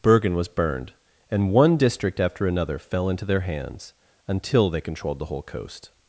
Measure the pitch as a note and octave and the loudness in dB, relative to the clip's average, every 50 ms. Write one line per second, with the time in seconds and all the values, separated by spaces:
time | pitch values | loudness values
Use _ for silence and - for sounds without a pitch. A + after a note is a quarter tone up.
0 | - A2 A2+ A2+ G#2+ G2 F2 F2 F2 - _ - E2+ D#2 C2+ B1+ C2 - - _ | 6 6 6 6 4 2 0 0 -2 -2 _ 0 0 0 -2 -4 -8 -12 -16 _
1 | _ _ _ _ _ _ G#2+ G2+ G2+ F#2+ G2 A#2+ D3 E3 E3+ D3+ C3+ A#2+ - - | _ _ _ _ _ _ -2 0 0 2 4 6 6 6 4 4 2 0 0 0
2 | - F#2+ - - F#2 F2 - - G2 F#2 F2+ F2+ E2 D2 D2 C#2 - _ - F#2 | -4 -4 -2 0 -2 -2 -2 -2 -2 0 0 0 -2 -2 -4 -8 -6 _ -4 -2
3 | F#2 F#2+ F#2 F2+ G#2 G2+ G2 F#2+ F2+ F#2 D#2+ D2 C2 B1 B1 - - - _ _ | -2 -2 -2 -4 -2 -2 0 0 0 -2 -4 -6 -6 -8 -10 -14 -16 -20 _ _
4 | _ _ _ _ _ - G2 F#2+ - - - B2 G#2 F#2 E2 D#2+ - - D#2+ - | _ _ _ _ _ -4 -4 -4 -2 2 4 4 4 4 0 -4 -4 -6 -8 -6
5 | - D#2 C#2+ C#2 D2+ D2+ D2+ C#2 - - - B1 - C#2+ - - - - _ _ | -6 -6 -6 -6 -6 -8 -8 -10 -10 -10 -10 -10 -10 -12 -16 -20 -20 -20 _ _
6 | _ | _